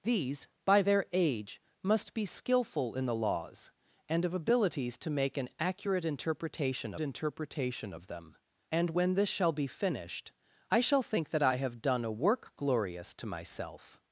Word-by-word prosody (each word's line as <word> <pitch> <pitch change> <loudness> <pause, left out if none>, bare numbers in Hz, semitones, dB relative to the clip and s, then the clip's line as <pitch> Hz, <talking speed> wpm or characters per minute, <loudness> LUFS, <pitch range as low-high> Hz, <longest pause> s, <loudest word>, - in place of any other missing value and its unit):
These, 155 - 0 0.2
by 200 +1 +8
their 200 0 +4
age, 135 - +1 0.2
must 210 +2 +1
be 220 -2 0
skillful 230 - 0
in 130 0 -1
the 120 -2 0
laws, 105 -7 -3 0.4
and 165 +2 +2
of 175 - -1
abilities 175 - +2
to 160 - -4
make 135 -1 0
an 130 -2 -2
accurate 185 +1 0
interpretation 150 -3 -2
interpretation 140 - -3
of 85 +3 -14
them; 85 -2 -11 0.3
and 170 +1 +2
when 180 +2 +2
this 200 +2 +3
shall 170 -4 +3
be 145 -2 -1
finished, 135 - -4 0.4
I 230 - +7
shall 265 +2 +4
think 165 -10 -1
that 155 -2 +1
I 130 -2 +5
have 125 -3 -4
done 125 -3 +2
a 110 - -2
work 195 - +1
glorious 105 -11 -1
to - - -9
myself. - - -9
155 Hz, 165 wpm, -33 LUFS, 125-185 Hz, 0.4 s, by